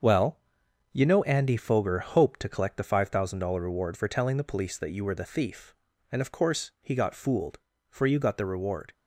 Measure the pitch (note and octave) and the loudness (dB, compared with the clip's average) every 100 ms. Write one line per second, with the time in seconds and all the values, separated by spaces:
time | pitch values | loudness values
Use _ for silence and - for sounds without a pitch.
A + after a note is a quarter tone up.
0 | A#2 G2 A#2+ - _ _ _ _ _ C#3 | 6 4 4 -2 _ _ _ _ _ 2
1 | C#3 G3 - C#3 C3+ A#2+ - A2 G2 F2+ | 4 4 4 2 2 -2 2 2 4 -2
2 | - E3 D3 - G2+ - F#2+ - G#2 G2+ | 2 4 4 2 -8 -2 -4 -4 0 0
3 | G2 G2 F#2+ F#2+ F2+ F#2 F2 F2+ F2 - | 2 -2 -2 -4 -2 -2 -2 -4 -4 -4
4 | G#2+ - B2+ C3+ C#3+ G2 F#2+ - D#2 F#2+ | -2 0 -2 -2 -4 -4 -4 -6 -6 -4
5 | G2+ F#2 F#2 - A#2 - - _ _ _ | -4 -4 -6 -4 -4 -8 -20 _ _ _
6 | _ B2+ C3 - E3 D#3 - _ - B2+ | _ -6 -6 -2 -2 -2 -6 _ -4 -2
7 | F#2+ - C3+ A#2 D2 - _ _ _ - | -2 -2 -2 -2 -4 -12 _ _ _ -4
8 | C3+ D3 C3 - G2 F#2 G2 F2+ - _ | 0 2 0 -2 -4 -4 -4 -6 -10 _